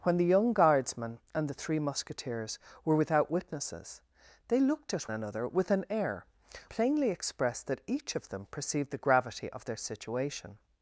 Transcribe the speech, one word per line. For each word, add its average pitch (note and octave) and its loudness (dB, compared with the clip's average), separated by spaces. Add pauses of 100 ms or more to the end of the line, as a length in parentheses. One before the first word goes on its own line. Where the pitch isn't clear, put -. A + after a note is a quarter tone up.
When F3 2
the F3 4
young G3+ 4
Guardsman C3 4 (160)
and D#3 0
the C#3 -4
three - -2
Musketeers C3 -4 (260)
were D#3 2
without D#3 4
witnesses, C#3+ -6 (460)
they B3 2
looked C4+ 0
at D3 -6
another A2 -4
with F#3 0
an G3 2
air D3+ -2 (420)
plainly C4+ 0
expressed - -4
that C#3 -4
each - -4
of - -6
them G2 -8
perceived C#3+ -4
the C3+ -8
gravity B2+ 2
of - -14
their A2+ -6
situation. A#2 -8 (220)